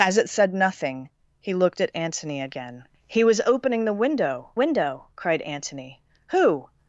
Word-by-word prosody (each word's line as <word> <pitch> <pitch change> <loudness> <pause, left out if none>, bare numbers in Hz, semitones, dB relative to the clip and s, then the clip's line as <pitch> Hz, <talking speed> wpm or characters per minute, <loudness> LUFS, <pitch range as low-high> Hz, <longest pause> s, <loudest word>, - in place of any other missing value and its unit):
As 190 +2 +3
it - - +3
said 200 -3 +4
nothing, 185 -8 -1 0.3
he 195 - -5
looked 180 -1 +2
at - - 0
Antony 160 -3 -5
again. 125 -2 -11 0.2
"He 225 0 +2
was 225 -1 +5
opening 240 -2 +1
the 210 -1 -1
window 230 - 0
window!" 290 +5 0
cried 165 -4 0
Antony. 140 -3 -10 0.3
"Who?" 365 +2 +2
185 Hz, 155 wpm, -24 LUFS, 140-225 Hz, 0.3 s, was